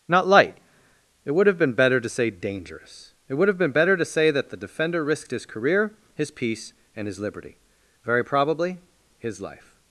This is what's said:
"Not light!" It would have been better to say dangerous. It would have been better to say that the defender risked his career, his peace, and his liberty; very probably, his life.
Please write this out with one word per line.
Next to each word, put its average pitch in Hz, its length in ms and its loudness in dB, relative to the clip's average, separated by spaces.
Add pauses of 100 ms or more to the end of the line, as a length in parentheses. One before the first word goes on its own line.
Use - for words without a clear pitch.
"Not 180 200 4
light!" 185 300 6 (680)
It 143 60 -4
would 190 160 4
have 190 100 2
been 151 160 2
better 127 260 4
to 113 100 -4
say 117 220 -2
dangerous. 90 800 -12 (160)
It 135 60 -6
would 175 120 2
have 196 100 0
been 175 140 0
better 165 240 4
to 165 100 -2
say 156 260 2
that 139 180 -2
the - 80 -14
defender 160 460 -6
risked 143 280 -4
his 120 140 -6
career, 190 500 -2 (200)
his - 160 -6
peace, - 420 -6 (220)
and 107 120 -8
his 95 120 -10
liberty; 98 380 -10 (460)
very 120 220 0
probably, 156 540 -2 (400)
his 104 200 -8
life. 82 360 -14 (160)